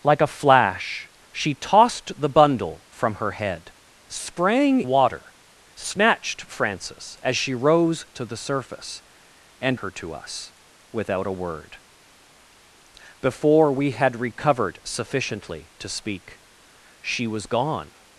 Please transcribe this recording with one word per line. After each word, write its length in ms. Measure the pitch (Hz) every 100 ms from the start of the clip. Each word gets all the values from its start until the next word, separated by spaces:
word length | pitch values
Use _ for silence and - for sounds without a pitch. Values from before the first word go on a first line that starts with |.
Like 180 | 147 147
a 60 | 151
flash, 840 | - 147 131 107 92 - - - _ -
she 220 | - 156
tossed 640 | - - 202 233 - - 113
the 100 | 143
bundle 560 | 143 147 123 90 80 -
from 260 | - 117
her 160 | 101 107
head, 400 | 92 104 80 - - _ _ -
sprang 720 | - - - 180 247 285 262
water, 540 | 127 135 123 95 - - _ _ -
snatched 680 | - - 180 220 - - -
Frances 760 | - - 113 92 - - - -
as 140 | 131 127
she 180 | -
rose 520 | 127 139 170 165 160 -
to 100 | -
the 120 | 117 117
surface, 680 | - 139 - - - - _ - - - _ -
and 200 | 127
her 160 | 123 98
to 220 | - 87
us 400 | 73 - - - _ - _ _
without 360 | 113 101 95 95
a 60 |
word. 460 | 92 90 78 - - _ _ _ _ _ _ _ _ _ _ _ - - -
Before 520 | 131 - 151 156 151
we 200 | 135 143
had 280 | 113 131 117
recovered 600 | 120 - 151 127 95 -
sufficiently 880 | - - 113 139 - 107 - 80 82 _
to 100 | 101
speak, 520 | - 110 95 - - _ _ _ - - -
she 280 | - - 117
was 180 | 107
gone. 480 | - 117 143 123 73 - -